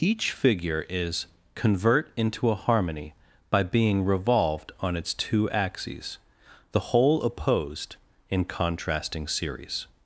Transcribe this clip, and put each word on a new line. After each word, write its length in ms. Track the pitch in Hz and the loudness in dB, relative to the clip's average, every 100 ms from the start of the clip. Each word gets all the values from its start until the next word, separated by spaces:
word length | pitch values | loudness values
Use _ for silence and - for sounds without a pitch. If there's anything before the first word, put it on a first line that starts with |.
"Each 280 | 180 220 - | 0 0 -4
figure 560 | - 131 98 85 80 - | 2 2 2 0 -4 -2
is 380 | 92 85 82 - _ _ | -4 -2 -4 -8 _ _
convert 580 | - 113 95 107 135 - - | 0 2 4 4 2 0 -2
into 320 | 110 - 120 | -2 0 -2
a 60 | |
harmony 580 | 104 - 113 90 78 76 - _ _ _ | 0 2 2 2 -4 -10 -16 _ _ _
by 100 | 98 | 0
being 420 | 92 117 113 98 | 2 2 4 2
revolved 680 | 95 95 104 120 82 78 - - | 2 2 2 2 2 -2 -8 -6
on 160 | 92 | -2
its 180 | 87 - | -2 -4
two 340 | - - 110 107 | -8 -2 0 2
axes, 680 | 107 92 - - - - - _ _ - - _ | 0 -2 -4 -12 -10 -12 -14 _ _ -20 -20 _
the 80 | 101 | -2
whole 420 | - 120 135 156 | 2 4 4 4
opposed 760 | 117 - - 107 73 76 - - _ _ _ | 0 -2 0 0 0 -8 -12 -16 _ _ _
in 180 | 95 | -2
contrasting 840 | 90 - 85 82 - 78 - 78 76 | -2 0 0 0 -2 -2 -2 -6 -6
series." 580 | - 80 64 71 - - _ | -4 -4 -8 -10 -10 -12 _